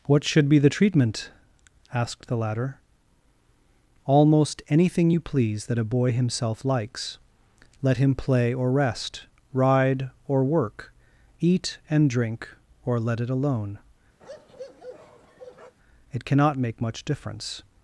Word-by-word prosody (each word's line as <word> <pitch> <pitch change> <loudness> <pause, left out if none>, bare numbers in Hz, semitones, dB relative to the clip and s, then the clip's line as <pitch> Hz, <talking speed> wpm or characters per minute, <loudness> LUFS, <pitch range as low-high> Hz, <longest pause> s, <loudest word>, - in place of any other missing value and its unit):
"What 145 0 +4
should 150 0 +3
be 150 0 +7
the 145 0 +6
treatment?" 140 - +1 0.6
asked 120 -1 -5
the 125 - -3
latter. 115 +4 -4 1.3
"Almost 150 +1 +5
anything 170 +2 +3
you 170 0 +3
please 110 -8 -2
that 120 - -3
a 115 - 0
boy 125 +3 0
himself 120 -1 -2
likes. 130 -5 -4 0.6
Let 130 -2 +2
him 135 0 +3
play 125 -2 0
or 125 0 -1
rest, 135 -7 -2 0.3
ride 130 0 +2 0.2
or 135 -2 +1
work, 140 -5 -2 0.5
eat 175 +2 +1
and 150 -1 +4
drink, 120 -2 -3 0.4
or 120 -1 0
let 115 0 -3
it 120 - -4
alone; 130 -7 -3 2.3
it - - -8
cannot 145 0 +3
make 120 -2 -4
much 115 -2 -6
difference." 110 -7 -8
130 Hz, 125 wpm, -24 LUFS, 120-145 Hz, 2.3 s, be